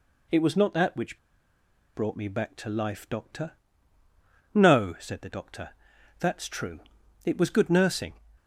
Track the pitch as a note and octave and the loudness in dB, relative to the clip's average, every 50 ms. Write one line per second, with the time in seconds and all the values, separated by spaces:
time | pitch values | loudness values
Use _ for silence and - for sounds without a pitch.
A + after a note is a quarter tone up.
0 | _ _ _ _ _ _ - D#3+ D#3+ D#3 C#3+ F#3 G#3 G3 - E3 F3 - - B2 | _ _ _ _ _ _ 0 2 2 2 2 2 0 2 2 0 -2 0 -2 -6
1 | A2+ - - _ _ _ _ _ _ _ _ _ _ _ _ _ _ _ _ - | -8 -8 -10 _ _ _ _ _ _ _ _ _ _ _ _ _ _ _ _ -4
2 | A2 G#2+ - - G#2 G2+ G2 A2+ G#2 - - - - A2 G#2+ A2 G#2+ G#2+ G2 - | -4 -4 -4 -6 -8 -6 -4 -6 -6 -6 -10 -12 -10 -6 -4 -4 -4 -4 -6 -10
3 | - _ - A2 - _ - - D#3 E3 - _ _ _ _ _ _ _ _ _ | -10 _ -8 -8 -8 _ -12 -12 -12 -12 -12 _ _ _ _ _ _ _ _ _
4 | _ _ _ _ _ _ _ _ _ _ _ G#3 G3 F3+ C#3+ A#2+ G2+ F2+ E2 - | _ _ _ _ _ _ _ _ _ _ _ 6 8 8 8 6 4 -2 -8 -12
5 | - - G2 F2 - F#2 - G2+ - _ - - E2+ - - _ _ _ _ _ | -12 -12 -12 -12 -12 -12 -12 -12 -12 _ -14 -16 -16 -16 -16 _ _ _ _ _
6 | - _ _ _ - F3 - - - - - - - F2+ E2 D#2+ - _ _ _ | -20 _ _ _ -4 -4 -4 -6 -12 -12 -8 -8 -8 -8 -10 -14 -20 _ _ _
7 | _ _ _ _ - F3 E3+ F3 F3 - - A3+ F#3+ - E3+ F3+ F#3+ F3+ - - | _ _ _ _ -4 -4 0 0 -2 2 2 0 2 4 4 2 2 2 -2 -6
8 | - D#2+ - - _ - - _ _ | -10 -10 -14 -20 _ -20 -20 _ _